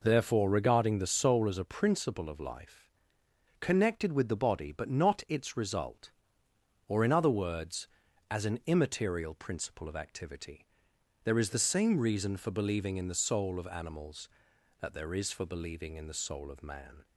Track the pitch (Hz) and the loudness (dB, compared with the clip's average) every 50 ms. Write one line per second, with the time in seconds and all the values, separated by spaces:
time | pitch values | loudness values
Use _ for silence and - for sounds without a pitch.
0 | - 113 113 117 110 - 120 107 101 95 101 104 101 131 120 117 110 110 107 98 | 4 6 6 6 4 4 2 4 4 4 4 4 6 6 4 6 4 4 2 0
1 | 95 - - - - 135 123 117 110 104 95 92 90 _ - - - 208 202 - | 0 0 0 2 4 4 4 4 2 2 0 -2 -4 _ -2 0 2 2 2 2
2 | - 131 110 - 85 78 76 73 76 65 60 62 - - - - _ _ _ _ | -2 -6 -4 -4 -6 -6 -6 -6 -8 -8 -8 -10 -14 -20 -20 -20 _ _ _ _
3 | _ _ _ _ _ _ _ _ _ _ _ _ - - 180 185 208 226 226 _ | _ _ _ _ _ _ _ _ _ _ _ _ 0 2 4 4 4 4 2 _
4 | - 190 151 139 127 107 110 101 127 120 98 78 73 73 73 - 113 104 131 135 | -2 0 2 2 2 2 2 2 2 2 2 0 -4 -10 -6 -6 -4 -2 2 4
5 | 170 202 202 - - - 160 139 - - - 123 110 92 95 90 71 60 57 _ | 4 4 4 2 -4 -6 -6 -6 -6 -6 -4 -4 -4 -2 -2 -4 -4 -4 -10 _
6 | - - _ _ _ _ _ _ _ _ _ _ _ _ _ _ _ - 104 107 | -20 -20 _ _ _ _ _ _ _ _ _ _ _ _ _ _ _ 0 2 4
7 | 113 120 151 170 165 151 120 101 92 85 85 82 80 82 - - - _ _ _ | 4 6 4 6 4 4 4 2 0 -2 -2 -4 -6 -6 -8 -12 -12 _ _ _
8 | _ _ _ _ _ _ 107 110 104 107 107 120 _ - 170 180 147 123 - - | _ _ _ _ _ _ -4 -2 0 0 -2 -2 _ 2 4 4 4 2 0 -2
9 | 113 98 87 85 82 78 82 _ - - 95 82 - - _ - 82 78 78 78 | -2 0 0 -2 -4 -6 -8 _ -8 -8 -6 -6 -8 -10 _ -10 -10 -8 -6 -8
10 | 73 _ _ - 87 76 71 - - - 71 - _ _ _ _ _ _ _ _ | -8 _ _ -12 -12 -12 -12 -14 -14 -16 -16 -20 _ _ _ _ _ _ _ _
11 | _ _ _ _ _ 113 110 117 113 107 - 120 - - - 185 214 226 214 151 | _ _ _ _ _ 2 2 2 2 2 0 0 0 2 2 2 2 4 4 4
12 | 117 113 107 98 92 98 98 92 - 113 92 107 104 101 104 104 95 98 95 92 | 4 2 2 0 0 -2 -4 -4 -6 -4 -2 0 0 0 0 0 0 -2 -2 -2
13 | 90 90 87 - - - 120 104 98 95 90 90 87 90 85 85 82 80 78 76 | -4 -4 -2 -2 -2 0 0 0 0 -2 -4 -6 -8 -8 -8 -8 -8 -8 -8 -10
14 | 76 76 76 - - - _ _ _ _ _ _ _ _ _ _ - - - - | -12 -12 -14 -16 -18 -18 _ _ _ _ _ _ _ _ _ _ -10 -8 -6 -8
15 | 78 80 87 98 101 - - - 95 87 90 85 82 85 82 80 82 78 78 78 | -6 -4 -4 -4 -4 -4 -6 -6 -6 -6 -6 -6 -6 -6 -8 -8 -10 -10 -10 -10
16 | 78 78 78 - - - 76 71 71 71 69 - - 73 71 69 69 69 71 73 | -10 -10 -8 -8 -8 -6 -8 -8 -8 -12 -12 -12 -12 -12 -12 -12 -14 -18 -20 -20
17 | 71 _ _ | -20 _ _